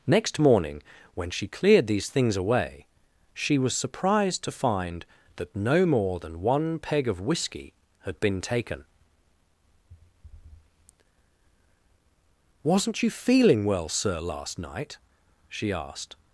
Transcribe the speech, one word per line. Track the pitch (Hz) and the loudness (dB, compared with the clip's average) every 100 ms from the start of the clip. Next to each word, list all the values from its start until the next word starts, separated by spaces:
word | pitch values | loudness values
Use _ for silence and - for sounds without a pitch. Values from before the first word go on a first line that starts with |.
| - | 4
Next | 190 - - | 2 2 4
morning, | 147 110 78 73 - - - | 6 6 2 -8 -16 -20 -14
when | - 87 | -8 -6
she | - 104 | -6 -8
cleared | - 190 214 110 | 0 6 6 6
these | 101 - | -2 0
things | 139 120 | 0 0
away, | 95 92 120 73 67 - _ _ _ _ | 0 0 0 0 -8 -20 _ _ _ _
she | - - 143 | -8 0 0
was | 127 | 0
surprised | - 135 - 190 214 196 175 | -2 -6 -2 0 2 0 -2
to | - | -8
find | - 127 98 90 85 - _ _ | -2 0 0 -2 -8 -12 _ _
that | - - | -12 -8
no | 98 107 160 | -4 0 2
more | 185 131 95 90 | 4 2 0 -4
than | 82 82 | -8 -4
one | 101 143 160 165 | 0 0 -2 -6
peg | - 151 123 | -2 -2 -2
of | 87 | -4
whisky | 104 170 - - 71 _ _ _ | -2 -4 -4 -10 -16 _ _ _
had | - - | -12 -2
been | 104 95 | 0 0
taken. | - 120 - 71 - _ _ _ _ _ _ _ _ _ _ - - _ - - - - _ _ - _ _ _ _ _ _ _ _ _ _ _ _ _ _ _ _ _ | -2 -4 -4 -10 -12 _ _ _ _ _ _ _ _ _ _ -20 -20 _ -20 -20 -20 -20 _ _ -20 _ _ _ _ _ _ _ _ _ _ _ _ _ _ _ _ _
"Wasn't | 147 190 - - | 2 2 0 0
you | 226 | -2
feeling | - - 262 233 117 | 0 4 6 8 6
well, | 101 95 80 | 4 0 -2
sir, | - 104 85 | -2 -2 -2
last | 85 73 71 - | -4 -6 -10 -10
night?" | 78 80 147 - _ _ _ _ _ | -10 -10 -12 -14 _ _ _ _ _
she | - 107 | -6 -4
asked. | 90 69 - - - _ | -4 -8 -12 -16 -18 _